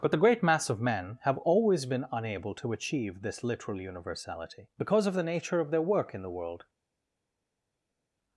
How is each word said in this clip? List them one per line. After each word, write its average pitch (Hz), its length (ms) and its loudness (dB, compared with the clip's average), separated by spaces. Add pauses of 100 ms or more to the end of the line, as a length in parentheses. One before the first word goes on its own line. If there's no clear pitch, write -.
But 151 120 2
the 160 120 4
great 240 180 6
mass 160 280 4
of 104 100 0
men 110 440 -2
have 135 160 2
always 180 440 4
been 127 260 -2
unable 107 440 -4
to - 180 -4
achieve 104 480 -4
this 101 240 -6
literal 110 380 -4
universality, 87 960 -10
because 196 280 4
of 196 80 0
the 175 140 0
nature 170 320 0
of 151 120 0
their 160 100 2
work 175 320 0
in 98 80 -8
the 92 80 -8
world. 87 340 -6 (1700)